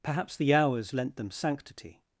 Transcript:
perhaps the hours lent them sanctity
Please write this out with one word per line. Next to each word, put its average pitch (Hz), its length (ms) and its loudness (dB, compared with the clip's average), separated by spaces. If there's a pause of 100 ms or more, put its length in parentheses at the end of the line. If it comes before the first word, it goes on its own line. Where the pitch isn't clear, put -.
perhaps 160 340 -4
the 143 160 4
hours 135 400 2
lent 131 220 -2
them 101 160 -6
sanctity - 680 -6 (200)